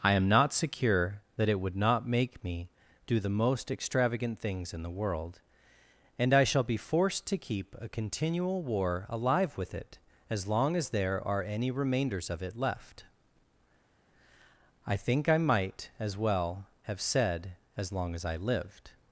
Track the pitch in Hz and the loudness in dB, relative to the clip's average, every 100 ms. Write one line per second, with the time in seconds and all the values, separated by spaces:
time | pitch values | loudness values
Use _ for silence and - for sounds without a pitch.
0 | 101 98 95 110 143 - 156 - 120 95 | 4 4 6 6 4 0 -4 0 2 4
1 | 87 101 _ - 107 101 92 95 107 120 | 2 -4 _ 0 2 2 0 2 2 2
2 | 113 120 123 - 90 85 87 _ _ _ | 2 0 0 -4 -6 -6 -8 _ _ _
3 | - 117 98 104 117 131 - 101 - 131 | -2 0 2 2 2 0 -4 -6 -2 2
4 | 123 113 120 110 107 92 87 82 82 90 | 2 0 -4 -2 -4 -4 -4 -6 -6 -2
5 | 104 82 82 - _ _ _ _ _ _ | -2 -2 -4 -10 _ _ _ _ _ _
6 | _ - 127 135 131 143 120 113 - 160 | _ -2 4 6 6 2 2 -2 0 2
7 | 190 - - 196 - 101 92 - 113 - | 2 -2 -4 -6 -2 -4 -4 -12 -8 -6
8 | 107 - 160 170 180 190 143 104 92 90 | -6 -2 -2 0 -2 -2 -2 0 2 0
9 | 101 113 123 156 175 - 92 87 - - | -4 -2 2 2 2 -2 -6 -6 -10 -20
10 | _ _ _ 107 98 107 139 175 139 107 | _ _ _ -4 0 2 2 0 0 0
11 | 92 95 - 101 95 104 127 127 135 127 | 0 0 -2 -2 -2 -2 -2 0 0 0
12 | 135 95 - 82 92 113 127 - - - | 0 -2 -4 -6 -6 -2 -4 -4 -12 -20
13 | - _ _ _ _ _ _ _ _ _ | -20 _ _ _ _ _ _ _ _ _
14 | _ _ _ - - _ _ _ - 101 | _ _ _ -20 -20 _ _ _ -4 -2
15 | - 131 151 160 160 110 95 - - - | 0 0 2 2 4 2 0 -6 -18 -6
16 | 107 98 110 98 85 92 98 _ - 101 | -6 -2 0 2 0 -4 -12 _ -8 -6
17 | - 135 107 85 92 90 _ - 92 95 | -2 0 0 -2 -6 -14 _ -8 -4 -2
18 | 87 85 85 82 104 113 95 - - - | -2 -4 -4 -4 -2 -2 -4 -14 -20 -20
19 | _ | _